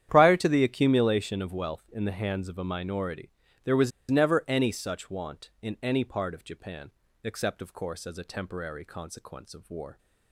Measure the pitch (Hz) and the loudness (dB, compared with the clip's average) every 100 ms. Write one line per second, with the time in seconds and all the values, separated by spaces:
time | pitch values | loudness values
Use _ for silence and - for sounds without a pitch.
0 | _ 151 160 180 175 147 131 - 139 127 | _ 8 8 6 4 4 2 4 4 6
1 | 113 107 - 98 92 92 85 80 _ 110 | 4 2 -2 -6 -4 -4 -6 -6 _ -4
2 | 101 92 101 95 92 90 92 90 92 98 | -4 -2 -4 -4 -6 -6 -6 -4 -4 -4
3 | 92 82 - _ _ _ - 131 131 - | -4 -8 -14 _ _ _ 0 2 2 0
4 | - 135 151 165 - 131 123 - 101 90 | 0 2 4 2 2 0 0 -2 -8 -8
5 | - 95 82 73 - _ 110 107 123 131 | -8 -8 -8 -12 -20 _ -10 -6 -2 -2
6 | 123 104 92 82 - 85 - 82 71 _ | -2 -4 -6 -8 -14 -14 -12 -14 -16 _
7 | _ _ 113 - 107 - 92 - 90 82 | _ _ -10 -4 -4 -4 -14 -8 -8 -8
8 | 90 85 85 - 92 90 82 76 87 87 | -10 -12 -10 -10 -8 -8 -8 -10 -12 -14
9 | 82 - - 67 - 78 - 85 71 - | -14 -14 -16 -16 -16 -20 -12 -12 -12 -16
10 | _ _ _ | _ _ _